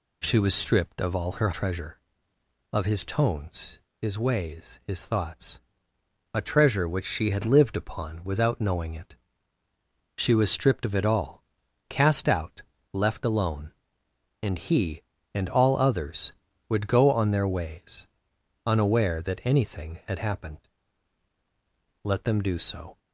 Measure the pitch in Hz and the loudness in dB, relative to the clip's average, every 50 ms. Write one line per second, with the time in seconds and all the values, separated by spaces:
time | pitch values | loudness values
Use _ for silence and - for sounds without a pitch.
0 | _ _ _ _ - - - 113 98 98 - - - - 123 98 82 - _ - | _ _ _ _ -4 0 2 2 4 4 2 2 2 4 2 2 2 0 _ -6
1 | - 90 92 92 85 90 87 - 110 98 87 - - 95 87 82 78 78 - _ | -4 -2 -2 -2 -4 -4 -2 0 -2 -2 0 -2 -4 -4 -4 -4 -8 -12 -16 _
2 | _ _ _ _ _ _ _ _ _ _ _ _ _ _ - 107 95 101 107 101 | _ _ _ _ _ _ _ _ _ _ _ _ _ _ -4 -2 0 0 0 0
3 | - - - - 151 113 82 73 71 80 - - - - - _ _ _ _ _ | 0 0 2 2 2 2 0 -2 -8 -10 -10 -10 -12 -12 -14 _ _ _ _ _
4 | - 110 98 104 117 127 127 104 87 80 73 82 - - - - _ - 95 - | -6 -6 -4 -2 -2 -2 0 -2 -4 -6 -10 -12 -16 -18 -18 -14 _ -6 -6 -6
5 | - - 113 101 85 80 80 _ - - - - _ _ _ _ _ _ _ _ | -4 -2 -2 -2 -2 -4 -8 _ -10 -10 -10 -10 _ _ _ _ _ _ _ _
6 | _ _ _ _ _ _ - 113 - - - 151 151 139 104 98 87 85 85 95 | _ _ _ _ _ _ -6 -6 -4 0 4 4 4 6 4 2 -2 -2 -2 -4
7 | 95 - - - 107 104 98 98 98 113 127 147 143 110 - 85 - - - 82 | -4 -4 -2 0 0 0 0 0 0 4 6 6 6 4 0 -6 -8 -6 -8 -8
8 | 80 80 80 82 87 95 98 104 113 117 - - 110 101 90 85 82 82 80 82 | -8 -8 -10 -10 -6 -4 0 2 2 0 0 0 0 0 0 -2 -4 -6 -8 -10
9 | - _ - _ _ _ _ _ _ _ _ _ _ _ _ _ _ _ _ _ | -12 _ -20 _ _ _ _ _ _ _ _ _ _ _ _ _ _ _ _ _
10 | _ _ _ - - - 117 110 107 98 - - - 139 127 - - 110 98 98 | _ _ _ -2 2 2 4 4 4 4 2 4 4 2 2 2 -4 -2 -2 0
11 | 95 107 110 101 82 - - - _ _ _ _ _ _ _ _ _ _ - - | 0 2 0 0 -2 -6 -12 -20 _ _ _ _ _ _ _ _ _ _ 0 2
12 | 139 151 147 - - 147 107 82 80 - _ - - _ _ _ _ _ - 95 | 4 4 4 2 2 2 0 0 -2 -8 _ -20 -20 _ _ _ _ _ -2 0
13 | 101 110 - - - 120 110 110 95 85 76 73 73 78 _ _ _ _ _ _ | 0 0 0 0 -2 0 0 2 0 0 -2 -6 -10 -14 _ _ _ _ _ _
14 | _ _ _ _ _ _ _ _ - 101 92 82 - - 170 135 95 80 76 - | _ _ _ _ _ _ _ _ -4 -4 -4 -4 -2 0 0 0 2 0 -4 -10
15 | _ _ _ _ _ _ - 101 95 95 - 127 127 131 135 - 135 135 110 90 | _ _ _ _ _ _ -4 -4 -4 0 2 4 4 4 4 2 2 2 2 0
16 | 76 73 - - - - _ _ _ _ _ _ _ _ 113 107 104 - - 120 | -6 -6 -8 -8 -8 -8 _ _ _ _ _ _ _ _ -2 -2 0 2 4 6
17 | 135 143 131 117 110 104 101 101 98 98 92 90 85 80 80 82 _ - - - | 6 6 4 2 2 2 2 2 0 0 0 -2 -4 -6 -10 -14 _ -10 -10 -10
18 | - _ _ _ _ _ _ _ _ _ _ _ _ 117 110 110 104 101 110 117 | -12 _ _ _ _ _ _ _ _ _ _ _ _ 0 2 2 4 4 4 2
19 | 110 90 82 80 85 95 92 - - 120 139 143 107 - - - 78 80 82 - | 2 2 0 -2 -2 -4 -6 -2 0 2 2 2 2 0 -6 -12 -10 -10 -12 -14
20 | _ - 98 - - 107 98 - - 80 76 - _ _ _ _ _ _ _ _ | _ -6 -4 -4 -2 -4 -4 -4 -8 -14 -14 -14 _ _ _ _ _ _ _ _
21 | _ _ _ _ _ _ _ _ _ _ _ _ _ _ _ _ _ _ _ _ | _ _ _ _ _ _ _ _ _ _ _ _ _ _ _ _ _ _ _ _
22 | _ 104 98 95 _ 117 107 107 95 98 90 85 - - - 82 80 85 - _ | _ -2 -2 0 _ 0 0 2 0 0 -2 0 -2 -2 -4 -4 -12 -16 -18 _
23 | _ _ | _ _